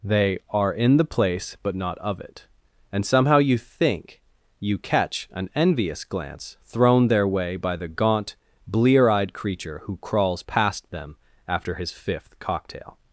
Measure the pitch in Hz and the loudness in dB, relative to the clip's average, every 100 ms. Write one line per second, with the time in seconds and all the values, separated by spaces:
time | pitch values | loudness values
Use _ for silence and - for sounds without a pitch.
0 | 101 104 101 95 _ 104 98 85 120 143 | 0 2 2 -2 _ -2 -2 2 4 4
1 | 165 - 95 90 - - 101 92 92 - | 2 0 0 -2 -8 -8 -6 -4 -6 -6
2 | 104 98 - - _ _ _ _ _ 101 | -6 -8 -12 -18 _ _ _ _ _ -4
3 | 101 131 131 147 139 120 - _ 160 92 | 2 2 6 4 4 0 -2 _ -2 -2
4 | - - _ _ _ _ 104 101 - 143 | -8 -20 _ _ _ _ -4 -4 0 0
5 | 92 - - - 95 143 175 143 90 73 | 0 -6 -10 -8 -6 0 2 2 -2 -6
6 | - 95 71 73 - - _ 113 123 127 | -8 -8 -8 -12 -18 -20 _ 2 4 6
7 | 123 110 101 95 87 92 90 87 85 80 | 6 4 2 0 -2 -4 -4 -4 -8 0
8 | 110 107 104 - _ _ - 110 123 131 | 0 0 -4 -16 _ _ -4 2 4 6
9 | 120 104 101 - 107 92 82 76 - 95 | 4 2 -2 -6 -6 -6 -10 -12 -10 -10
10 | - 110 95 87 - - 104 - _ 82 | -4 0 0 -2 -4 0 0 -4 _ -12
11 | 73 73 _ _ - 87 - 87 90 - | -12 -16 _ _ -6 -4 -4 -6 -8 -8
12 | - 82 _ _ - 85 - - - _ | -6 -6 _ _ -6 -6 -6 -16 -16 _
13 | _ | _